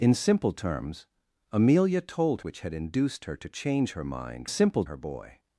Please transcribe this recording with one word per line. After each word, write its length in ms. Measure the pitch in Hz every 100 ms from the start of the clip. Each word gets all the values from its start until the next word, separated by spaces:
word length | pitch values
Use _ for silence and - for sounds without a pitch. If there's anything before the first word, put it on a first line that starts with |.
In 140 | 120
simple 360 | 123 - 208 107
terms, 540 | - 92 69 67 82 - _ _ _ _
Amelia 500 | 107 117 160 190 180
told 400 | 175 - 165 123
which 160 | 82 -
had 140 | 90
induced 500 | 80 80 127 139 -
her 100 | - 73
to 100 | -
change 440 | - 143 139 127
her 120 | 87
mind 460 | 71 64 62 60 62
simple 360 | - 202 127
her 100 | 78
boy. 460 | 71 76 65 50 _ _